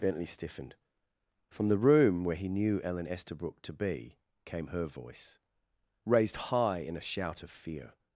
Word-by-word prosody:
Bentley 90 -2 0
stiffened. 85 0 -8 0.7
From 105 0 -1
the 105 - +5
room 120 -7 +7
where 85 -1 0
he 95 +2 -6
knew 100 +1 +1
Ellen 90 -2 -4
Estabrook 90 0 -6
to - - -8
be - - -5 0.3
came 85 -3 -7
her 85 -2 -4
voice, 65 -5 -11 0.7
raised 110 -1 +4
high 115 -7 +1
in 85 0 -7
a - - -12
shout - - -3
of - - -15
fear. 80 -4 -12
90 Hz, 160 wpm, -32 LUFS, 85-105 Hz, 0.7 s, room